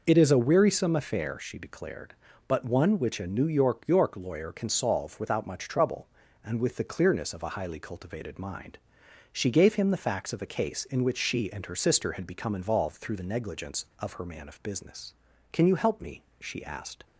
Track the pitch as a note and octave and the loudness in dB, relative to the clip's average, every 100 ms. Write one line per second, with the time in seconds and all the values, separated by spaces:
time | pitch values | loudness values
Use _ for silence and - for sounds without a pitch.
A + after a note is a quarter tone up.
0 | - E3 C#3+ C#3 A#2+ F3 G#3 - F3+ D#3+ | 8 8 8 6 6 6 6 4 2 0
1 | - G2+ D2 C#2+ - - D#2 - D#2 C2+ | 0 -2 -2 -6 -12 -14 -14 -12 -12 -12
2 | - - _ - _ C3 A#2+ B2+ E3+ G#3 | -16 -20 _ -20 _ -2 2 4 4 2
3 | A#2+ - F2+ G#2 D#3+ D3+ C3 A#2 - F#3 | 0 -2 -4 0 2 4 2 0 2 2
4 | D#3 G2+ F#2 D#2 D#2+ - A2+ - B2 E2 | 2 -2 -8 -8 -8 -8 -4 -2 2 0
5 | D2+ - G#2+ A2 G2 G#2+ - - D#3+ - | -2 -8 -2 -2 -4 -10 -6 0 0 0
6 | - _ _ _ G#2 A#2 A#2+ - A2 - | -12 _ _ _ -6 -2 -2 -2 -6 0
7 | F#3 A#2 D2 E2+ E2 - F#2 D#2 - F2 | 2 2 -4 -6 -8 -6 -8 -8 -10 -14
8 | F2 D#2+ - - F#2+ F2+ - - _ _ | -12 -10 -10 -10 -10 -10 -12 -20 _ _
9 | - - _ - C3+ D3+ G3 G#3 G3 F#3+ | -20 -20 _ -2 2 6 6 6 0 0
10 | B2 G2 - G#2+ F#2+ - D#2+ - - C3 | -2 -4 -6 -8 -6 -4 -4 -4 -4 0
11 | B2+ B2+ - B2 G2+ G2+ F#2+ F2 F3 D#3 | 0 0 -2 -2 -2 -6 -8 0 2 2
12 | E2+ F2 F2+ F#2 A#2 G2 F#2 A2 D#2 - | 0 -6 -10 -6 -4 -4 0 0 0 -4
13 | - G2+ F2+ A#2 A2 D#2+ D2 - - _ | -8 -6 -4 -4 -4 -8 -8 -8 -10 _
14 | G2 - F2 D#2 D2+ - G#2+ G2 - - | -8 -6 -10 -10 -14 -12 -8 -8 -10 -16
15 | - _ _ _ _ - F3 F#3 A3+ A3 | -18 _ _ _ _ 4 4 6 2 0
16 | D2 - _ _ - - - D2 - - | -10 -12 _ _ -12 -12 -10 -10 -12 -18
17 | - | -20